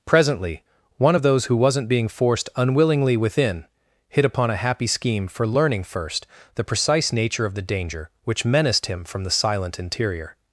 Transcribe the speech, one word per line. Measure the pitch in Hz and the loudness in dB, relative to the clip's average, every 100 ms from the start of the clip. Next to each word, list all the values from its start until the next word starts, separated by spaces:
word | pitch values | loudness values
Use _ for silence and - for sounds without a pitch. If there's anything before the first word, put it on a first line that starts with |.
Presently | - 160 143 82 90 76 _ _ _ _ | 4 4 4 0 -4 -8 _ _ _ _
one | 135 | 4
of | 175 | 4
those | 143 135 | 4 2
who | - | 2
wasn't | 117 131 135 113 | 4 4 2 0
being | 123 110 | 0 0
forced | - 123 117 - | 0 0 0 -2
unwillingly | - 127 131 160 147 135 | -2 0 4 4 4 2
within | 117 110 - 123 85 - _ _ _ _ | 2 0 2 0 -2 -10 _ _ _ _
hit | - | 0
upon | 139 - 117 | 2 0 -2
a | |
happy | 101 120 123 120 | 0 -2 -2 -4
scheme | - 127 107 95 | -2 -2 -2 -4
for | - 113 | -4 -2
learning | 131 156 107 | 2 0 -2
first | 90 92 80 - - - - | -4 -8 -6 -8 -12 -20 -10
the | - | -8
precise | 113 107 - 156 - | -4 -2 2 2 2
nature | 117 113 - | 0 -2 -2
of | 107 | -4
the | 98 | -4
danger | 95 101 85 82 78 _ | -4 -4 -4 -8 -12 _
which | - 113 | -6 -2
menaced | 117 143 151 101 - | 2 2 2 -2 -4
him | 90 | -8
from | 87 101 | -8 -8
the | 92 | -4
silent | - 110 101 90 - | -2 -2 -2 -4 -8
interior. | 90 - 110 85 78 _ _ | -8 -4 -2 -4 -10 _ _